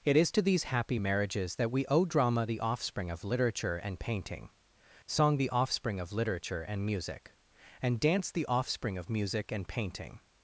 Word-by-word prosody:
It 145 0 +5
is 165 +1 +6
to 215 - +4
these 185 -4 +3
happy 120 0 0
marriages 100 -3 0
that 115 -2 0
we 135 +1 +1
owe 160 +7 +5
drama 120 -8 +3
the 115 -1 -3
offspring 115 -5 -2
of 85 +2 -8
literature 120 -5 0
and 95 +1 -7
painting; 110 -5 -6 0.6
song 150 -1 +4
the 135 -2 +1
offspring 125 -5 0
of 90 +3 -8
literature 100 -7 -2
and 100 +2 -4
music; 100 -5 -4 0.5
and 120 -3 +1
dance 175 - +3
the 165 -3 -1
offspring 125 -4 -1
of 90 -2 -8
music 105 -1 -2
and 100 -4 -4
painting. 100 -7 -6
115 Hz, 180 wpm, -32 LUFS, 100-130 Hz, 0.6 s, is